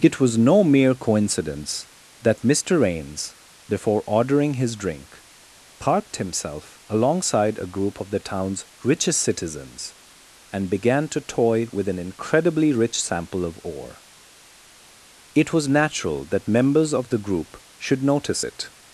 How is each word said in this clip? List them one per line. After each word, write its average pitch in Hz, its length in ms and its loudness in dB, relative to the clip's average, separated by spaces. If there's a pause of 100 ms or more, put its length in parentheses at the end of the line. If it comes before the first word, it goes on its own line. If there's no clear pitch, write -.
It 160 180 4
was 123 160 4
no 143 280 6
mere 135 320 6
coincidence 95 920 -2 (320)
that - 240 2
Mister 147 360 2
Raines 80 560 -2 (340)
before 104 380 0
ordering 139 480 2
his 120 200 -2
drink, 82 480 -8 (560)
parked 185 380 -2
himself 82 720 -8
alongside 110 680 2
a 90 160 -10
group 98 280 -4
of 95 80 -8
the 101 100 -2
town's 95 460 -6 (180)
richest 151 380 0
citizens 73 720 -6 (560)
and 98 180 -4
began 120 380 0
to 147 140 -4
toy 117 500 0
with 98 160 -4
an 92 100 -2
incredibly 156 760 0
rich 113 280 0
sample 87 440 -4
of 82 180 -8
ore. 67 380 -12 (1300)
It 147 180 2
was 151 160 0
natural 135 560 0
that 98 240 -4
members 143 440 4
of 127 160 -4
the 120 100 0
group 98 420 -6 (160)
should 131 240 -2
notice 139 420 0
it. - 300 -10 (220)